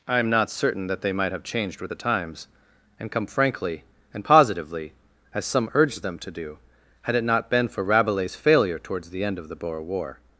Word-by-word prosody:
I 125 - +3
am 115 -2 +1
not 110 -2 +3
certain 95 -1 -2
that 95 0 -4
they 100 -1 -1
might 95 -1 -1
have 90 -3 -8
changed - - -4
with - - -8
the - - -6
times 80 -3 -3 0.5
and 110 -1 -9
come 115 -3 -2
frankly 125 - -1 0.3
and 105 -1 -9
positively, 85 - +5 0.4
as - - -4
some 115 -4 0
urged 155 -1 +3
them 90 -3 -6
to - - -10
do, 75 -2 -10 0.4
had 120 - -1
it 120 - +2
not 115 0 +1
been 120 -1 +3
for 100 - -5
Rabelais' 105 -2 +2
failure 100 - +4
towards 90 -3 -8
the 95 +2 -5
end 100 -3 -3
of 80 -3 -11
the - - -10
Boer 80 -2 -7
war. 95 +4 -6
95 Hz, 215 wpm, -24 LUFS, 85-115 Hz, 0.5 s, positively